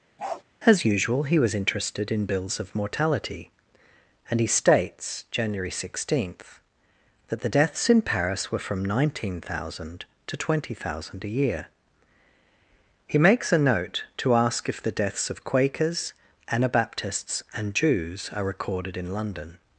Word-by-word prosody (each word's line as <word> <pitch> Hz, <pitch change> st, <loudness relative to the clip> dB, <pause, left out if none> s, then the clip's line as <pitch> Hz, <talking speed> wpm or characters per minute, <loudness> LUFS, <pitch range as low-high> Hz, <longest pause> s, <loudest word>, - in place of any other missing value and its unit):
As 220 Hz, -6 st, +8 dB
usual 115 Hz, +7 st, +2 dB
he 160 Hz, +2 st, +4 dB
was 115 Hz, -2 st, +2 dB
interested 105 Hz, +1 st, -1 dB
in 105 Hz, -1 st, 0 dB
bills 95 Hz, +1 st, -2 dB
of 100 Hz, -2 st, -9 dB
mortality, 120 Hz, +6 st, -2 dB, 0.8 s
and 115 Hz, -, +1 dB
he 115 Hz, -, +3 dB
states -, -, +3 dB
(January 105 Hz, -6 st, -2 dB
sixteenth) 90 Hz, -, -4 dB, 0.7 s
that -, -, -4 dB
the -, -, -1 dB
deaths 145 Hz, +8 st, +3 dB
in 235 Hz, -1 st, +8 dB
Paris 95 Hz, -, -1 dB
were -, -, -3 dB
from 95 Hz, -1 st, -3 dB
nineteen 105 Hz, -, -1 dB
thousand 80 Hz, 0 st, -8 dB, 0.2 s
to -, -, -6 dB
twenty 155 Hz, -6 st, -1 dB
thousand 95 Hz, 0 st, -8 dB
a 105 Hz, -, -5 dB
year. 130 Hz, -1 st, -1 dB, 1.4 s
He 150 Hz, -, +2 dB
makes 195 Hz, +5 st, +6 dB
a -, -, +7 dB
note 125 Hz, -, +2 dB
to 125 Hz, -2 st, +3 dB
ask 115 Hz, 0 st, +2 dB
if -, -, -4 dB
the -, -, -3 dB
deaths -, -, 0 dB
of -, -, -9 dB
Quakers, 150 Hz, +6 st, +1 dB, 0.4 s
Anabaptists, 120 Hz, -1 st, 0 dB
and 105 Hz, -1 st, -4 dB
Jews 100 Hz, -, +1 dB
are 105 Hz, -1 st, -3 dB
recorded 95 Hz, -1 st, -4 dB
in 90 Hz, +1 st, -6 dB
London. 95 Hz, -5 st, -7 dB
105 Hz, 140 wpm, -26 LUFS, 95-135 Hz, 1.4 s, As